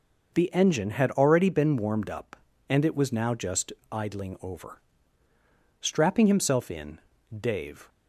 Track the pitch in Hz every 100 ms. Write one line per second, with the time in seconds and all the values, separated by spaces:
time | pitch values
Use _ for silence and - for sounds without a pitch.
0 | _ _ _ - 175 175 196 135 98 110
1 | 131 - 139 165 190 156 151 135 104 107
2 | 95 78 - - _ _ _ 139 156 143
3 | 135 113 117 117 90 95 - - _ 110
4 | 107 101 95 95 92 87 - - _ _
5 | _ _ _ _ _ _ _ _ - -
6 | 160 190 214 202 - 127 - 82 73 82
7 | _ _ _ 107 120 98 73 73 - _